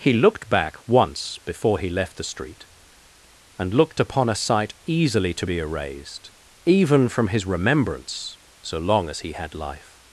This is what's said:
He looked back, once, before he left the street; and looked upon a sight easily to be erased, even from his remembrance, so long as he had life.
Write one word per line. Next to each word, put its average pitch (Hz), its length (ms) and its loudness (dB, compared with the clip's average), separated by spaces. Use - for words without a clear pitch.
He 135 120 4
looked 143 360 2
back, 82 280 0
once, 107 580 2
before 101 320 0
he 87 100 -4
left 90 300 -4
the 98 60 -10
street; - 420 -12
and 92 120 -2
looked 156 280 2
upon 127 300 0
a 107 60 0
sight 107 380 0
easily 117 480 2
to - 100 -4
be 90 160 -2
erased, 73 720 -8
even 147 440 4
from 113 180 0
his 98 180 0
remembrance, 95 920 -2
so - 180 -8
long 90 300 0
as 73 100 -8
he 82 140 -10
had 80 220 -10
life. 76 580 -12